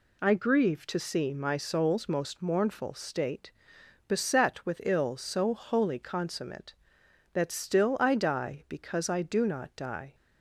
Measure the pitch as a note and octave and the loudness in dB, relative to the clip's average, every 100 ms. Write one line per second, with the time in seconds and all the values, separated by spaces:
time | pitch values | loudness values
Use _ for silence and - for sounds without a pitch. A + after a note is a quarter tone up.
0 | _ _ G3 G#3 A3+ C#4 A3+ D3+ - F3 | _ _ 2 2 4 4 4 0 -4 -6
1 | - E3+ C#3 C#3 C#3 D3 - E3 D#3+ G3+ | -2 -2 0 -2 -2 -2 0 2 2 2
2 | - D3 C#3+ - F3+ E3+ G#3 - - - | 0 -2 -4 -6 -2 2 0 -2 -8 -8
3 | - - C3+ - - _ _ - - _ | -6 -2 -2 -4 -12 _ _ -20 -20 _
4 | _ G3 - C4 G#3+ - - E3+ - F3+ | _ -2 2 4 4 0 -6 -4 0 2
5 | C3 C3 - - G#3 A#3 - A#3 G3+ B2 | 2 -2 -6 -2 0 -2 0 0 2 -2
6 | - F3+ E3+ - - - - _ _ _ | -4 -4 -4 -6 -10 -12 -16 _ _ _
7 | _ _ _ F3+ E3+ - - F#3+ G#3+ C4+ | _ _ _ -2 -2 -4 2 4 6 4
8 | B3+ C4 F3+ C3+ B2 C#3+ _ D3+ - F3 | 2 2 2 0 -4 -8 _ -12 -4 -2
9 | E3 F3+ E3 G#3 A#3 C#3 A#2+ - C3 G2 | 0 -2 0 0 2 -2 -8 -8 -6 -6
10 | C3+ _ _ _ | -10 _ _ _